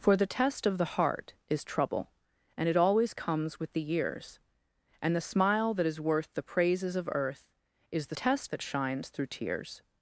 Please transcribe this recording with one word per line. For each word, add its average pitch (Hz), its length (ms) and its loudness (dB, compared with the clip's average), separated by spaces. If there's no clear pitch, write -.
For 196 160 6
the 190 80 4
test 269 400 -2
of 196 140 2
the 170 180 0
heart - 380 0
is 151 160 -2
trouble, - 460 -2
And 165 140 0
it 165 80 2
always 202 360 4
comes 160 460 -2
with 160 140 -8
the 165 80 0
years, 151 580 -4
And 170 120 2
the 170 60 2
smile 214 540 2
that 180 120 0
is 156 140 -2
worth 156 360 0
the 147 60 -2
praises 180 540 0
of 175 160 -4
earth, 139 400 -4
Is 156 160 -4
the 156 80 -6
test 262 400 -2
that - 140 -8
shines 135 500 -4
through 139 180 -4
tears. - 540 -6